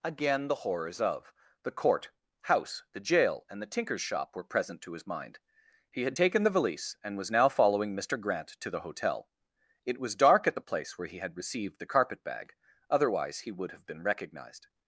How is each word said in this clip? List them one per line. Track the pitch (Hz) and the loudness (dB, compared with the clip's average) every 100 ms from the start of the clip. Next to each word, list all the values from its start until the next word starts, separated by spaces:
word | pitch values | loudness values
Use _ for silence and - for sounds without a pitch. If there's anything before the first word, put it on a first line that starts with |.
Again | 165 151 143 139 139 | -6 -2 0 2 0
the | 143 | -2
horrors | 104 87 82 90 | 0 -2 -4 0
of | 107 71 - _ _ _ | 0 0 -8 _ _ _
the | 127 | -10
court | - 143 92 - _ _ _ | 0 2 2 -2 _ _ _
house, | - 110 - - _ | 0 0 0 -14 _
the | 101 | -12
jail, | 101 170 110 73 _ | 0 4 4 0 _
and | 101 | -12
the | 104 | -6
tinker's | - 233 101 | -6 -4 -6
shop | - 85 69 | -4 -4 -4
were | 92 | -8
present | 90 110 95 85 | -2 -2 0 -8
to | - | -10
his | 82 | -12
mind. | 95 82 62 55 _ _ _ _ _ | -8 -8 -8 -18 _ _ _ _ _
He | - | -4
had | 127 | -4
taken | 139 180 214 | 2 2 4
the | 208 | 2
valise, | 190 113 76 - - | 2 0 -2 -10 -10
and | 104 98 | -8 -6
was | 95 | 0
now | 113 135 | 4 4
following | - 104 101 104 | 6 4 4 0
Mister | 98 - 127 | -4 -4 -4
Grant | 101 87 - - | -2 -4 -6 -10
to | 104 | -8
the | 85 | -6
hotel. | 82 - 101 58 - _ _ _ _ _ 123 | -8 -4 -2 -2 -10 _ _ _ _ _ -6
It | 123 | -4
was | 123 | -6
dark | 98 139 202 180 | 6 8 8 4
at | - | -2
the | - | -6
place | 85 71 - | -6 -6 -8
where | 85 | -10
he | 90 | -6
had | 90 85 | -8 -8
received | - 123 101 _ | -8 -6 -6 _
the | - | 0
carpet | 139 127 - | 2 2 -4
bag, | - 58 - _ _ _ _ | -8 -10 -12 _ _ _ _
otherwise | 143 139 92 71 - | 2 2 0 -4 -8
he | 120 | -10
would | 92 90 | -8 -8
have | 85 - | -8 -16
been | 78 | -4
recognized. | 92 104 85 78 60 - _ _ | -2 -2 -6 -14 -18 -20 _ _